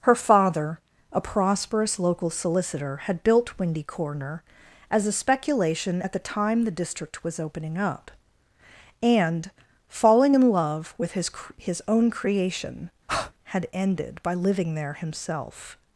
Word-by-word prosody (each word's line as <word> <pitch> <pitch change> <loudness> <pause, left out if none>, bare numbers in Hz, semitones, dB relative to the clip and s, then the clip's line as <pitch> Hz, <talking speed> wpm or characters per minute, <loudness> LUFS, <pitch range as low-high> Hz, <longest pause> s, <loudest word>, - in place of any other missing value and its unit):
Her 245 -2 +7
father, 180 -9 +4 0.3
a 190 - +1
prosperous 205 +2 0
local 175 -1 0
solicitor, 165 -5 -2
had 190 -4 -3
built 230 0 +4
Windy 165 -4 -2
Corner, 145 0 -7 0.5
as 215 -1 +2
a 210 - +1
speculation 195 - +1
at 190 +1 -5
the 195 - -3
time 215 +4 0
the 220 - -1
district 160 -3 -7
was 165 0 -5
opening 160 +1 -7
up, 205 - -4 0.9
and, 195 -7 +3 0.4
falling 250 +5 +6
in 260 -2 +7
love 160 -5 -1
with 170 - -3
his 180 -3 -2 0.3
his 175 -2 -5
own 225 +2 +4
creation, 185 -5 -3 0.6
had 185 -4 -3
ended 185 -4 -2
by 175 0 -1
living 180 -2 0
there 145 -2 -5
himself. 155 0 -8
185 Hz, 135 wpm, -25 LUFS, 165-210 Hz, 0.9 s, Her